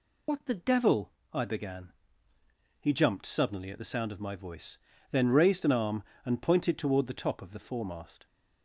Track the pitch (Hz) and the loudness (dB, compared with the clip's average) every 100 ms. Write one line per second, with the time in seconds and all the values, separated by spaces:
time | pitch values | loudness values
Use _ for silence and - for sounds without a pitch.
0 | _ _ - 294 - 196 - 254 233 117 | _ _ -4 -4 -4 -4 0 2 4 2
1 | 98 _ _ 147 110 107 101 92 90 _ | 0 _ _ -4 -2 -4 -6 -10 -14 _
2 | _ _ _ _ _ _ _ _ 143 139 | _ _ _ _ _ _ _ _ -2 2
3 | 147 98 - - 123 98 95 98 - 123 | 2 2 -4 0 0 0 -8 -10 -6 -6
4 | 113 92 101 98 92 85 - - _ _ | -6 -6 -8 -8 -10 -12 -14 -20 _ _
5 | _ 139 123 131 180 180 156 123 107 107 | _ 2 4 6 6 4 2 2 0 -4
6 | - - - 120 - 175 175 - 143 135 | -6 -12 -4 -2 4 2 2 -2 2 2
7 | 127 123 151 - 92 101 - 123 101 87 | 0 -4 -4 -6 -10 -14 -8 -6 -6 -8
8 | 85 - _ _ _ _ | -12 -20 _ _ _ _